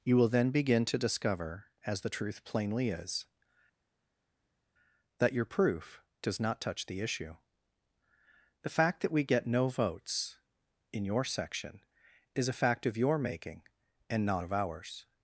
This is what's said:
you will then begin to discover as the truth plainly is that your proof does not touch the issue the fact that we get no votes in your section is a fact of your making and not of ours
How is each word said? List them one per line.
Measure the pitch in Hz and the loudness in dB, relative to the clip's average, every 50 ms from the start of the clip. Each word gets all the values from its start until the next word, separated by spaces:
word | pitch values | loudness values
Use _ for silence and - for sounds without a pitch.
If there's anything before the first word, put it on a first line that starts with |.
| _ | _
you | 123 123 | 6 6
will | 123 120 110 | 6 6 6
then | 123 123 120 131 | 6 4 4 4
begin | 131 147 143 135 120 117 117 | 2 2 4 4 4 4 4
to | - - | 2 0
discover | 123 123 110 - - - 113 98 87 85 80 82 95 - _ _ _ - | 0 0 -2 -2 0 0 -2 -2 -2 -4 -6 -8 -10 -12 _ _ _ -6
as | 127 104 95 | -6 -6 -4
the | - 107 | -4 -6
truth | - - 107 104 104 - _ | -6 -4 -6 -6 -6 -10 _
plainly | - - 113 107 101 107 123 131 117 | -4 -2 -2 -2 0 -2 -2 -2 -2
is | 90 82 82 90 - - - _ _ _ _ _ _ _ _ _ _ _ _ _ _ _ _ _ _ _ _ _ _ _ _ _ _ _ _ _ _ _ _ _ _ _ _ _ _ _ | -2 -4 -6 -8 -8 -8 -10 _ _ _ _ _ _ _ _ _ _ _ _ _ _ _ _ _ _ _ _ _ _ _ _ _ _ _ _ _ _ _ _ _ _ _ _ _ _ _
that | 127 123 | 2 4
your | 135 123 117 | 4 0 -2
proof | - - - 196 151 90 80 - - - - _ _ _ _ | 0 2 2 2 2 2 0 -8 -14 -20 -20 _ _ _ _
does | - 110 95 - | -4 -4 -2 0
not | 110 110 113 - | -2 -2 -2 -2
touch | - 107 87 - - | -4 -6 -6 -6 -8
the | - 95 95 | -8 -6 -6
issue | 104 - - - 85 78 85 - _ _ _ _ _ _ _ _ _ _ _ _ _ _ _ _ _ _ _ _ _ _ _ _ | -4 -4 -4 -6 -8 -10 -12 -16 _ _ _ _ _ _ _ _ _ _ _ _ _ _ _ _ _ _ _ _ _ _ _ _
the | - 147 | -10 -4
fact | - - 160 170 - _ | 2 2 2 2 2 _
that | - 165 | -2 0
we | 160 151 | 2 0
get | 143 - 127 120 - | 4 4 2 2 4
no | 120 117 123 131 131 | 2 2 2 2 2
votes | 127 - 117 92 82 82 _ - - - - - - _ _ _ _ _ _ _ _ _ _ _ | 0 0 0 0 -2 -6 _ -8 -6 -6 -6 -8 -12 _ _ _ _ _ _ _ _ _ _ _
in | - 110 101 | -6 -6 -4
your | 98 104 123 | 0 0 0
section | 131 - - - 85 - - - - 80 87 101 _ _ _ _ _ - - _ _ _ _ | -2 -2 -4 -6 -6 -6 -8 -10 -10 -10 -16 -18 _ _ _ _ _ -20 -20 _ _ _ _
is | 135 127 131 | -2 -2 -2
a | |
fact | 123 - - 123 120 - - | 0 2 2 2 2 2 0
of | 127 104 | -2 0
your | 110 120 139 156 | 2 2 2 2
making | 151 131 90 82 82 - 85 80 87 _ _ _ _ _ _ _ _ _ _ | 0 -2 -4 -4 -6 -10 -12 -12 -12 _ _ _ _ _ _ _ _ _ _
and | 117 110 107 | 0 2 2
not | 101 98 90 | 2 2 0
of | 85 87 | -2 -2
ours | 98 101 101 87 80 76 - - - - - _ _ _ | -2 0 0 -2 -4 -8 -12 -14 -14 -16 -16 _ _ _